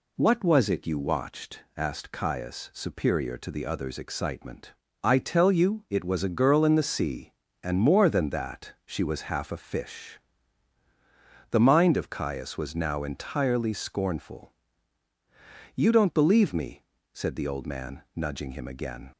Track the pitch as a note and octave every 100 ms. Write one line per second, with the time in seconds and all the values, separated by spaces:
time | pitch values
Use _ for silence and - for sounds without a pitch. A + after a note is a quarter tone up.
0 | _ - E3+ A#3 F3+ D3 G2+ E2+ E2 D2
1 | C#2+ D2+ - - - - _ - D#2 D2
2 | - - E2+ C2+ A#1+ - - - E2+ -
3 | C3 E2+ B1+ B1 - D2+ C2 D#2 C2+ -
4 | C#2 - D#2 C2+ C2 A1+ - _ _ _
5 | A2 C3 - E3+ F#3 F3 F#3 G#3+ _ G2+
6 | F2+ F#2 F#2+ F2 C3 D3+ D#3 D#3 D3+ -
7 | D#2+ B1 - _ _ _ F2+ F#2 A#2 G3
8 | G3 G2 D2+ C#2+ C2 C2 - _ _ -
9 | D#2+ D#2 - D2+ D2 E2 - D#2+ - -
10 | - - _ _ _ _ _ _ _ _
11 | _ _ _ - _ A2 B2 D#3 F3+ A2
12 | D#2 - D2 C#2 C2 - D2 D#2+ D#2+ D2
13 | D2 C#2 - D3 C3+ A#2+ A2+ G#2+ - -
14 | F#2+ E2 - - - _ _ _ _ _
15 | _ _ _ _ - - - - D3 A3+
16 | G3 - D3+ A3+ G3+ E2+ B1+ B1+ _ _
17 | _ - F2 C#2 C#2+ C2+ C#2+ C#2 B1+ C#2
18 | _ - D#2 C#2 C#2 C2 B1+ C2 C#2 B1
19 | C2